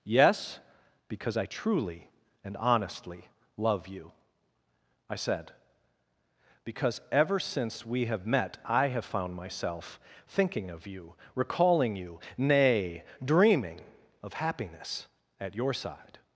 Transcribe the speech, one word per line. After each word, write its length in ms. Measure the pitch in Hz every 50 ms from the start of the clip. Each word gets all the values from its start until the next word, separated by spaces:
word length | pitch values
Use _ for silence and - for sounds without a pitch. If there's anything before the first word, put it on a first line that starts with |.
| _
"Yes 560 | 104 110 127 143 170 208 - - - - - - - - _ _ _ _ _ _
because 280 | _ 110 98 - 120 101
I 100 | 110 98
truly 640 | - - - - 220 220 160 110 90 82 85 - - _ _ _ _ _ _ -
and 120 | 101 101
honestly 720 | - 110 123 120 113 101 85 - - - 90 87 87 - - _ _ _ _ _
love 300 | - 110 113 104 95 82
you," 260 | 92 95 92 80 85 _ _ _ _ _ _ _ _ _ _ _ _ _ _ _ _ _ _ _
I 80 | _ 107
said, 360 | 101 - 120 101 82 80 - - _ _ _ _ _ _ _ _ _ _ _ _ _ _ _ _ _ _ _ _ _ _
"because 380 | 117 107 - 147 123 - - - -
ever 280 | - 139 156 165 196 185
since 460 | - - - 143 120 113 - - -
we 200 | 113 120 127 120
have 200 | 113 117 101 92
met 320 | 110 135 131 98 92 - - -
I 220 | - 117 127 139
have 180 | 139 123 123 -
found 300 | - - 101 92 90 90
myself 640 | 87 90 92 - - - 90 85 85 - - - - - - - - _
thinking 440 | _ - - 190 180 - 113 95 90
of 160 | 85 82 -
you 260 | 101 95 95 85 87 - _ - - _
recalling 600 | 127 127 - - - 175 180 175 160 131 113 104
you 240 | 95 90 87 85 - - - -
nay, 680 | - 131 143 143 139 139 131 120 104 95 87 85 82 - - - - 131
dreaming 580 | 123 151 170 202 226 202 143 101 82 82 - - - - - - _ _ _ -
of 100 | 101 -
happiness 760 | - 156 160 160 - 110 85 80 82 - - - - - _ _ _ _ _ _ _
at 140 | 98 95 90
your 200 | 107 123 139 131
side." 440 | - - 90 76 - - - - - _ _ _